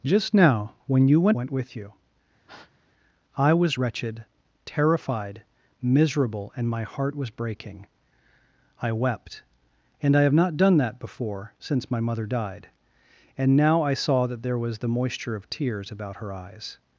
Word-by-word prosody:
Just 195 - +2
now 130 - +5 0.2
when 135 0 +5
you 150 +4 +6
went 205 +4 +4
went 125 +2 -5
with 130 -1 -5
you. 105 -2 -12 1.5
I 145 +3 +5
was 165 -6 +2
wretched, 115 -2 -4 0.4
terrified, 130 -9 -1 0.4
miserable, 125 -6 +1
and 120 -3 -2
my 115 -1 -3
heart 140 +6 -4
was 135 -5 -6
breaking. 105 -3 -9 1.0
I 120 - 0
wept, 115 -1 -3 0.6
and 140 0 +3
I 145 - +6
have 145 -1 +4
not 165 0 +3
done 190 -2 +6
that 125 -3 0
before 105 -5 -8
since 130 -4 -3
my 120 -2 -1
mother 115 -1 -3
died," 105 -4 -5 0.7
and 135 +1 +4
now 155 +3 +5
I 145 -3 0
saw 130 -1 +1
that 125 -2 -9
there 125 -1 -2
was 115 -1 -4
the 120 +1 -2
moisture 125 -2 -3
of 105 -1 -12
tears 105 -9 -4
about 105 -2 -10
her 105 -3 -9
eyes. 95 +3 -12
125 Hz, 160 wpm, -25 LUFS, 110-140 Hz, 1.5 s, you